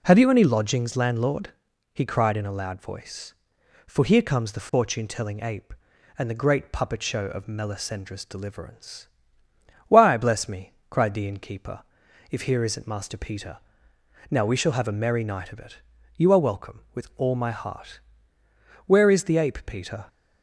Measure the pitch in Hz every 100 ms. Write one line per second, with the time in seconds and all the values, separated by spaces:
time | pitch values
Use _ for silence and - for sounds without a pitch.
0 | - 185 262 254 170 110 107 127 120 127
1 | 123 117 123 147 202 _ _ _ _ -
2 | 131 - 110 107 101 98 95 95 - 98
3 | - - - _ _ _ _ _ _ -
4 | 123 226 226 131 110 - - 127 110 -
5 | 107 - 107 104 117 104 _ - _ _
6 | _ - 123 113 139 143 - - 123 110
7 | - 113 98 98 101 107 107 101 - 104
8 | 98 95 - 98 101 - 82 - - -
9 | - _ _ _ _ _ _ _ _ 220
10 | 214 120 120 110 - 92 95 _ _ -
11 | 110 107 101 98 - 101 - - _ _
12 | _ _ _ 123 - 123 113 110 113 104
13 | - 110 - 104 98 - _ _ _ _
14 | _ _ - 139 107 123 170 123 110 104
15 | 117 120 107 98 - - - - _ _
16 | _ - 175 190 135 98 - - _ -
17 | - - 131 127 120 117 - - - -
18 | _ _ _ _ _ _ _ - - 196
19 | 208 190 - 160 151 - - 101 87 104
20 | - _ _ _